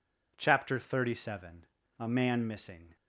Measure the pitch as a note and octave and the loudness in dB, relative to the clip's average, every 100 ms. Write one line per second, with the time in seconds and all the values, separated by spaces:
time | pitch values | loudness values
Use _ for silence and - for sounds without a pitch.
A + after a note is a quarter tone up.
0 | _ _ _ - - D3 - B2+ - C3+ | _ _ _ -2 4 4 4 -4 0 0
1 | A#2+ A2+ - G2+ F2 E2+ _ _ _ - | 0 -2 -6 -10 -12 -20 _ _ _ -8
2 | A#2 B2 B2+ A#2+ A2+ G#2+ - F2 E2 - | -2 2 2 2 -2 -4 -10 -14 -20 -20